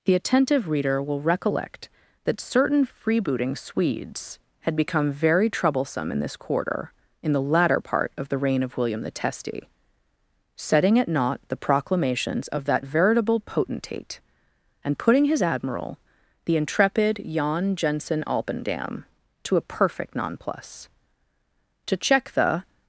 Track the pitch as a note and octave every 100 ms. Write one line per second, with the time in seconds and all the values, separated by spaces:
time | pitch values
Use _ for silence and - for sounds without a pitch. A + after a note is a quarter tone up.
0 | - F3+ - C4 C4 C#4+ F3+ D3+ C3+ C3+
1 | C#3+ C#3+ D3+ F3+ G#3+ D#3 - - - _
2 | _ _ - - - B3 C#4 C#4+ C4 _
3 | - A3+ F#3 B2 B2+ C3+ - - E3 A#2
4 | - - - - _ _ - D#3 D3+ D#3
5 | D3 C#3+ D#3 E3+ A3 - E3 C#3 C#3 -
6 | D#2+ C#2+ D2 - - C#3 - - - _
7 | _ _ D#3 C#3+ C#3 E3 F3 C3 - -
8 | - - C#3 C3+ C#3 C3 B2+ - A#2+ A2
9 | - - B2 - - - - _ _ _
10 | _ _ _ _ _ - - D#3 F#3 A#3
11 | A#3+ D#3 B2 C3+ _ - - C#3 - C#3+
12 | C3+ B2 - - - D3 C#3 B2+ C3+ D#3
13 | F#3+ A3+ G#3+ A3+ - - - - - -
14 | - - _ _ _ _ _ _ C#3 D3
15 | - C4 C#4+ D4+ F3 C3 C3 G2 - -
16 | _ _ _ _ - D#3+ D3+ - G3 -
17 | G#3+ G#3+ D#3 D#3 D3 D#3+ G3 F#3+ D3+ D3+
18 | - D#3 - B2 - - - E2 - -
19 | - _ _ _ - F3+ - - F#3 -
20 | - B2 E2 E2 - - - - - _
21 | _ _ _ _ _ _ _ _ - F#3
22 | - C4+ - - F2 D#3+ - _